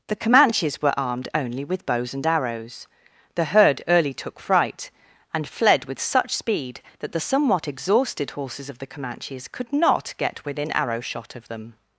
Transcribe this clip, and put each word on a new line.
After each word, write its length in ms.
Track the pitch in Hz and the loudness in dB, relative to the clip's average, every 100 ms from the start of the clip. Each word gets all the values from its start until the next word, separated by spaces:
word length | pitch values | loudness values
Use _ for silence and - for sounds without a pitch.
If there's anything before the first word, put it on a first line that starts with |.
| - | -4
The 80 | |
Comanches 640 | - 220 254 262 - 156 - | -2 6 6 6 2 -2 0
were 120 | 147 - | 0 0
armed 320 | 127 123 127 | -4 -4 -2
only 300 | 160 127 123 | -2 -2 -6
with 220 | 143 185 | -6 -6
bows 280 | - 120 123 | -2 -2 -2
and 120 | 135 | -2
arrows. 640 | 151 165 123 117 113 - - _ _ _ _ | 0 0 -2 -6 -10 -14 -18 _ _ _ _
The 100 | - | -4
herd 360 | 156 196 180 135 - | 4 6 6 4 2
early 260 | 175 151 | 2 2
took 260 | 131 - - | -4 -10 -10
fright, 520 | - 190 123 - - _ _ _ _ | 2 2 2 -4 -14 _ _ _ _
and 140 | 160 147 | -6 -6
fled 380 | - 220 151 | 0 4 4
with 160 | 127 135 | 0 -6
such 340 | - 262 - | 0 -2 0
speed 460 | - - 196 127 - - _ | -4 -2 -2 -4 -12 -20 _
that 120 | - | -4
the 80 | 165 | -4
somewhat 480 | - 269 285 180 - | 0 2 4 2 0
exhausted 640 | 135 180 220 262 - 139 | -6 2 2 2 -4 -6
horses 380 | - 135 - 139 | -4 -8 -8 -10
of 100 | 127 | -10
the 60 | 139 | -12
Comanches 640 | 151 127 - - 131 - | -8 -8 -8 -10 -10 -12
could 240 | - 240 | -10 -4
not 420 | 285 320 202 - - | 2 2 2 -4 -4
get 260 | 131 - | -4 -4
within 280 | 143 139 147 | -8 -6 -2
arrow 280 | - 131 117 | -2 -2 -4
shot 360 | 123 120 - 123 | -4 -10 -10 -16
of 120 | - | -10
them. 280 | 113 110 113 _ | -12 -12 -18 _